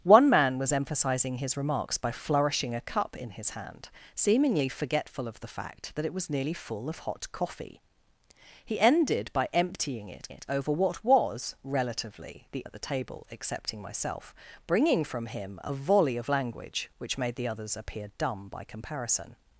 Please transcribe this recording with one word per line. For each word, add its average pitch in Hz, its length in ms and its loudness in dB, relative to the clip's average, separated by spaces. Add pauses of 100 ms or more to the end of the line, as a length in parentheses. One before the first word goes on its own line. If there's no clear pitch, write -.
One 240 280 10
man 135 260 4
was 135 160 0
emphasizing 131 640 0
his 127 200 -4
remarks 139 420 -2
by 120 120 0
flourishing 143 640 0
a 117 80 -4
cup - 340 -2
in 120 160 -8
his - 200 -6
hand, - 380 -12 (260)
seemingly 208 520 4
forgetful 135 600 -2
of 113 140 -10
the 117 60 -10
fact - 460 -10
that 151 120 -4
it 151 80 -2
was 180 140 -6
nearly 143 260 -2
full 117 360 -6
of 160 100 -8
hot - 320 -8
coffee. - 500 -6 (840)
He 220 140 -4
ended 220 520 6
by - 220 2
emptying 147 560 0
it - 180 -14
it - 200 -14
over 139 240 0
what 170 320 0
was, 139 580 2
relatively, 123 880 -4
the - 140 -6
at - 100 -14
the 104 60 -12
table - 520 -6
excepting 110 500 -8
myself, - 500 -6 (360)
bringing 214 360 4
from 117 220 -4
him 101 380 -8
a 143 100 -4
volley 139 440 4
of 117 120 -6
language 123 680 -4
which - 180 -6
made 120 180 -2
the 123 120 -4
others 107 280 -6
appear 104 340 -8 (100)
dumb 101 280 -4
by 90 160 -10
comparison. - 720 -6 (240)